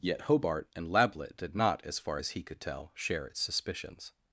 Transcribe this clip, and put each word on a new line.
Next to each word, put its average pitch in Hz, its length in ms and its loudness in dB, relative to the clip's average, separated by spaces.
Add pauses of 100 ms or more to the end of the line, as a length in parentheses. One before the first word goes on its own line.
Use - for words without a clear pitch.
Yet 87 220 0
Hobart 85 520 2
and 82 120 -4
Lablet 92 500 4
did 82 180 -8
not, 107 300 2
as - 140 -4
far 73 180 -2
as 73 140 -4
he - 120 -4
could - 200 -12
tell, 69 340 -8
share 76 320 -2
its - 140 -6
suspicions. - 720 -4 (200)